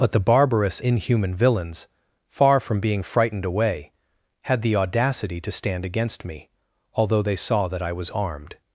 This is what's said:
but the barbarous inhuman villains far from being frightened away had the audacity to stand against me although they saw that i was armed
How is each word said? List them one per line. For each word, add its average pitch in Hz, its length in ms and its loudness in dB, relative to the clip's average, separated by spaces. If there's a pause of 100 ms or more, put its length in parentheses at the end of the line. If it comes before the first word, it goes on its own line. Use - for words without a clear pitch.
but 127 120 0
the 104 140 2
barbarous 117 540 4
inhuman 117 500 0
villains 92 540 0 (400)
far 139 320 4
from 107 220 -2
being 101 240 0
frightened 107 400 0
away 92 480 -2 (500)
had 123 200 -2
the 110 120 2
audacity 98 640 0
to 95 120 -6
stand 92 340 -4
against 110 380 -4
me 78 260 -12 (460)
although 110 260 2
they 101 140 0
saw 101 320 0
that 87 140 -6
i 87 100 -4
was 87 180 -4
armed 78 460 -6 (180)